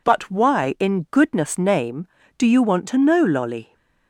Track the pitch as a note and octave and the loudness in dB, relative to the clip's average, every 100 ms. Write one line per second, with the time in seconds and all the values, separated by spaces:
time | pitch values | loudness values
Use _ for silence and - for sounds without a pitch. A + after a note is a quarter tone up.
0 | - A3 - F#3+ B3+ B3 C3 - G3 G3 | 2 0 -2 0 0 0 -2 -2 -2 -2
1 | D#3+ C4+ D#4 G3 D3 - F#3 F#3 A#2 C3 | 0 0 2 0 -4 -2 0 0 -4 -10
2 | F#3 _ _ _ A#3+ B3+ A3 F3+ F#3 C4 | -14 _ _ _ 2 2 2 0 -2 0
3 | C#4 E4+ C4+ C#3 A#2+ A#2 A2 _ _ _ | 2 2 2 0 -4 -8 -14 _ _ _